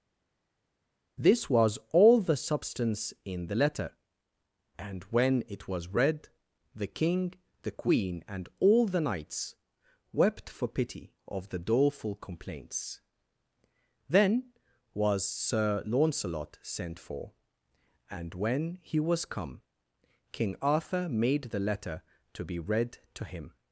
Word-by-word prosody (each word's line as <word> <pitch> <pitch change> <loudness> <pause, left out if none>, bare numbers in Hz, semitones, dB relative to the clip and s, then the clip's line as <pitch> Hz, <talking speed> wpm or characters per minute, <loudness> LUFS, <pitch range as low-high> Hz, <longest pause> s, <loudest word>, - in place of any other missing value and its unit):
This 235 - +5
was 115 -3 +5
all 220 +8 +10
the 160 -6 +2
substance 120 -6 -2
in 90 -3 -6
the 105 - -2
letter. 145 +4 +1 0.9
And 95 -3 -9
when 125 +1 +4
it 100 - -11
was 90 -2 -5
read, 145 +9 +1 0.5
the 105 -2 -3
king, 180 - 0 0.3
the - - -4
queen, 90 -3 0
and 95 -3 -8
all 225 +4 +7
the 180 -3 0
knights 100 - -4 0.6
wept - - +2
for - - -4
pity - - -5 0.2
of 95 0 -7
the 90 - -5
doleful 115 +2 +1
complaints. 90 -4 -8 1.1
Then 210 +7 +4 0.4
was 105 -2 +2
Sir 105 -3 0
Launcelot 110 - 0
sent 85 -2 -6
for; - - -10 0.8
and 85 -1 -9
when 140 - -1
he 155 - -1
was 170 +2 +1
come 80 -11 -8 0.7
King 105 -5 -2
Arthur 160 +5 +1
made 125 +4 +1
the 110 -4 -4
letter 100 -5 -3 0.3
to - - -7
be 85 - -5
read 110 +7 -1 0.2
to - - -7
him. - - -12
115 Hz, 125 wpm, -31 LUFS, 95-155 Hz, 1.1 s, all